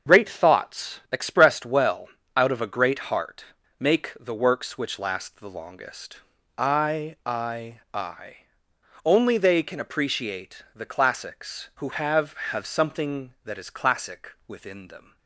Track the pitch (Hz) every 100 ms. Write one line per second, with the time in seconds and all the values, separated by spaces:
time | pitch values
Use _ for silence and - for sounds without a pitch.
0 | - 190 214 - 170 127 - - - -
1 | _ - - - 156 - 120 135 120 90
2 | 90 _ _ 131 131 120 110 117 127 139
3 | - 104 - - - _ _ _ 135 160
4 | - - 123 110 123 123 - - 113 -
5 | 98 95 - _ 104 92 82 92 - -
6 | - - _ _ _ - 131 147 151 156
7 | 151 - - 120 117 117 113 113 _ 104
8 | 90 - 95 - _ _ _ _ _ -
9 | 160 202 247 226 185 170 156 151 113 -
10 | 139 - 110 95 92 - - 110 110 -
11 | 131 117 92 - - - - - 135 -
12 | 151 156 143 - - 110 - - 156 -
13 | 147 143 127 _ 117 101 - - 135 123
14 | - 90 - - - 98 98 98 90 82
15 | _ _